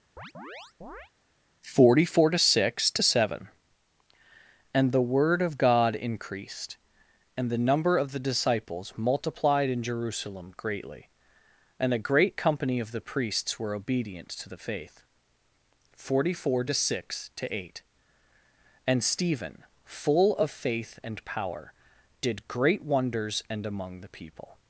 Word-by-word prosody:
Forty 125 +1 +7
four 165 -1 +5
to 175 - +1
six 165 - +5
to - - 0
seven - - +3 1.2
And 135 -1 +3
the 130 -1 +4
word 145 +8 +2
of 165 -6 -2
God 120 -3 +5
increased; 110 -4 -8 0.6
and 125 -2 -2
the 120 - -1
number 155 +9 +3
of 140 0 -2
the 140 - -5
disciples 115 -7 -1
multiplied 140 +3 +1
in 125 -2 -2
Jerusalem 110 -6 -6
greatly; 105 -3 -8 0.7
and 130 -1 +1
a 120 - +1
great 145 - +3
company 145 -6 0
of 115 -2 -6
the 115 -2 -7
priests 120 -9 -2
were 105 -2 -4
obedient 105 -4 -5
to - - -9
the - - -13
faith. - - -9 0.9
Forty 135 +7 -1
four 130 -7 -1
to 145 - -2
six - - -1
to - - -7
eight - - -8 1.0
And 130 -2 +2
Stephen, 165 +3 -1 0.2
full 185 +8 +2
of 155 - +1
faith 115 -3 -5
and 110 -3 -10
power, - - -7 0.5
did 110 -4 -4
great 145 +11 +1
wonders 120 -7 -1
and 110 -1 -6
among 95 -3 -8
the - - -17
people. 80 -3 -17
125 Hz, 130 wpm, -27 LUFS, 110-140 Hz, 1.2 s, Forty